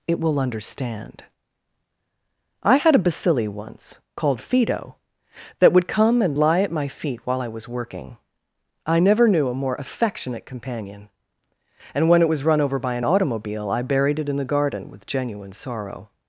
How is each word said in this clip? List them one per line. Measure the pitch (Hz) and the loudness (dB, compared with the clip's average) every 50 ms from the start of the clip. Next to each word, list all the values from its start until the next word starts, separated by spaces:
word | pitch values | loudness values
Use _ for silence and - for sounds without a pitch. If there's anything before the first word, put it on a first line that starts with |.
| _ | _
It | - 170 - | -4 -2 0
will | 165 160 151 143 | 0 0 0 0
understand. | 135 127 113 110 - - - - 131 120 113 104 113 120 - - - _ _ _ _ _ _ _ _ _ _ _ _ _ _ _ _ _ _ _ _ _ _ _ _ _ _ _ - | 0 -2 -4 -6 -8 -10 -8 -6 -6 -6 -6 -8 -10 -12 -16 -20 -20 _ _ _ _ _ _ _ _ _ _ _ _ _ _ _ _ _ _ _ _ _ _ _ _ _ _ _ 2
I | 196 240 | 4 4
had | 285 - 320 294 | 6 6 4 4
a | 226 | 6
bacilli | 156 175 151 - - 185 151 127 110 | 4 2 -2 0 0 0 2 2 0
once, | 107 98 104 107 113 - - - - - _ _ _ _ | -2 -4 -8 -10 -12 -14 -18 -20 -20 -20 _ _ _ _
called | - - 147 131 113 | -2 0 0 0 -2
Fido, | - - - 254 240 - 110 - - - - _ _ _ _ _ _ _ _ - - - - _ | -2 0 0 2 2 0 -2 -6 -6 -14 -18 _ _ _ _ _ _ _ _ -20 -20 -20 0 _
that | 185 165 175 | 4 6 6
would | 180 180 | 6 2
come | - - 214 220 226 240 240 | 2 0 2 2 4 4 2
and | 220 165 143 | 2 0 2
lie | 143 151 156 165 180 | 2 2 4 4 2
at | 202 - | 0 0
my | 170 160 143 | -2 -4 -4
feet | 143 - - - 151 123 113 _ | -4 -6 -6 -4 -4 -4 -4 _
while | 123 127 127 | -4 -4 -2
I | 127 | -4
was | 117 113 113 110 | -4 -6 -8 -10
working. | 117 120 123 117 _ - 87 65 - 120 _ _ _ _ _ _ _ _ _ _ _ _ _ _ | -6 -6 -6 -6 _ -8 -12 -10 -12 -16 _ _ _ _ _ _ _ _ _ _ _ _ _ _
I | - 165 165 | 0 2 4
never | 180 196 208 214 240 | 4 4 6 6 4
knew | 226 196 160 143 | 4 4 2 2
a | 127 123 | 0 -2
more | 135 139 131 127 | -2 -2 -4 -4
affectionate | - - - - - 240 208 - - - 131 123 110 _ | -4 -8 -12 -2 -2 -2 -2 -2 -6 -8 -8 -8 -8 _
companion, | - 131 120 - 131 123 113 104 98 104 101 101 - _ _ _ _ _ _ _ _ _ _ _ _ _ _ - - - | -10 -12 -10 -8 -6 -6 -6 -6 -8 -12 -14 -18 -20 _ _ _ _ _ _ _ _ _ _ _ _ _ _ -20 -6 -2
and | 143 160 165 | 0 4 4
when | 170 170 | 6 6
it | 170 | 6
was | 156 160 143 135 | 4 2 0 2
run | 156 156 151 | 2 2 2
over | 147 135 135 131 | 2 0 -2 -2
by | 120 127 123 | -2 -4 -2
an | 123 117 | -2 0
automobile, | 120 170 202 196 139 117 110 107 107 104 107 107 101 | 2 2 2 2 0 -2 -4 -4 -6 -6 -4 -2 -2
I | 101 120 | -2 -2
buried | 127 123 139 135 139 143 147 151 | -2 0 0 2 2 0 0 -2
it | 147 143 | -2 -2
in | 139 | -2
the | 143 139 | -4 -2
garden | 127 143 143 147 143 117 98 95 92 | 0 0 0 0 0 -2 -6 -8 -10
with | - - - | -14 -16 -12
genuine | - - 135 127 120 104 104 98 98 | -6 -4 -4 -4 -4 -8 -10 -12 -12
sorrow. | 98 - - 135 120 110 104 98 - - 107 _ _ _ _ | -14 -12 -10 -8 -8 -6 -8 -8 -10 -12 -14 _ _ _ _